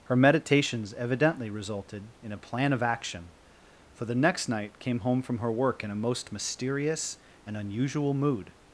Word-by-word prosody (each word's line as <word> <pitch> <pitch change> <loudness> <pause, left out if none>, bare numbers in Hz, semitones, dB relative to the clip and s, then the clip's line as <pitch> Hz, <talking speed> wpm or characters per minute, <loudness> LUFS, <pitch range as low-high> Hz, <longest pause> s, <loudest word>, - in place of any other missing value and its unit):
Her 125 - 0
meditations 140 -5 +5
evidently 125 0 +1
resulted 105 0 -9
in 110 -3 -10
a 105 - -9
plan 135 +7 0
of 125 -2 0
action, 115 -7 -2 0.6
for 120 - -8
the 120 - -3
next 165 +7 +3
night 105 -3 -4
came 120 -2 -2
home 125 +1 +1
from 125 -2 -4
her 115 +1 -1
work 125 -1 0
in 105 - -6
a 100 - -6
most 120 +3 -2
mysterious 140 +9 -2 0.3
and 105 0 -8
unusual 130 +8 -1
mood. 140 -8 -1
120 Hz, 170 wpm, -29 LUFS, 105-140 Hz, 0.6 s, meditations